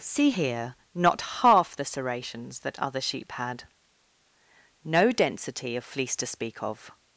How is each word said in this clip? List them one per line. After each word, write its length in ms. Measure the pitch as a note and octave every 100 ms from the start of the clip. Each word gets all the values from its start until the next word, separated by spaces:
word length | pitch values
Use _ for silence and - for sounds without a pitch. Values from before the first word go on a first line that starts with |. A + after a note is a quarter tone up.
"See 300 | - - C#4+
here 480 | A3 C#3 A#2 A#2+ - _
not 480 | F3 F3 - - -
half 340 | B3 G3+ E3+ -
the 80 |
serrations 760 | C#3 C#3+ B2+ B2 A#2+ A#2 B2 B2+
that 180 | C#3 -
other 240 | C#3 C3
sheep 300 | - C3 -
had. 320 | - B2 B2 - _ _ _ _ _ _ _ _ _ _ _
No 280 | D#3 D#3+ A3+
density 640 | A#3 D#3 - - - B2+ A#2+
of 80 |
fleece 320 | - C#3 B2+ -
to 100 | B2
speak 340 | - A#2 -
of. 300 | G#2+ A2 - _ _